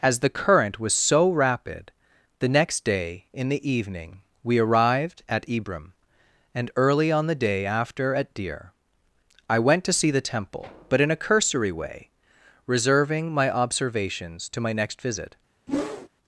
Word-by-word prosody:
As 130 -2 +3
the 140 - +2
current 160 - +3
was 110 -2 0
so 165 +4 +5
rapid, 135 -8 -1 0.5
the 130 - 0
next 150 +4 +2
day, 90 0 -3
in 130 -1 -4
the 145 0 -3
evening, 95 -7 -5 0.2
we 120 0 +1
arrived 120 +8 +2
at 110 -2 -2
Ibrim, 95 -8 -6 0.6
and 120 -1 -5
early 140 +5 +3
on 155 0 +1
the 165 - 0
day 100 -7 -1
after 120 +5 -2
at 140 - -3
Deir. 95 -4 -10 0.8
I 115 +1 +3
went 150 +9 +4
to 190 - 0
see 160 -3 +3
the 135 - +2
temple, 110 -6 -7 0.2
but 130 +1 +3
in 145 +2 +4
a 160 - +1
cursory 150 - +2
way, 80 - -11 0.5
reserving 145 +6 +2
my 135 -2 +2
observations 110 -9 -3
to 120 - -7
my 115 -1 -2
next 105 -1 -4
visit. 125 -5 -7
125 Hz, 155 wpm, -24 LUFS, 110-145 Hz, 0.8 s, so